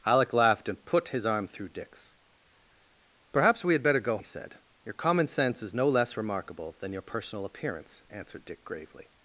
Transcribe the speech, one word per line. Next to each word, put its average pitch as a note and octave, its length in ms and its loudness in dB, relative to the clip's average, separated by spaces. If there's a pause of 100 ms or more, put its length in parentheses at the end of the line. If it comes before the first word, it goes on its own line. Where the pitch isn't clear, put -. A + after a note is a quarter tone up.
Alec B2 280 4
laughed A#2 340 6
and G2 160 -6
put E3+ 260 0
his A#2 160 -4
arm G#2+ 220 0
through F#2+ 220 -12
Dick's. - 460 -14 (1160)
'Perhaps F#3+ 320 4
we F3 100 4
had C#3+ 100 2
better C#3+ 160 4
go,' A2 180 0
he G2 60 -8
said. - 340 -14 (280)
'Your A2 80 -10
common E3+ 340 2
sense B2+ 360 0
is G#2 100 -8
no B2+ 160 2
less B2 280 2
remarkable F#2+ 640 -6
than F#2+ 120 -6
your F#2+ 80 -6
personal G#2 440 -8
appearance,' - 640 -10
answered G2 340 -16
Dick - 200 -16
gravely. D#2 460 -14 (140)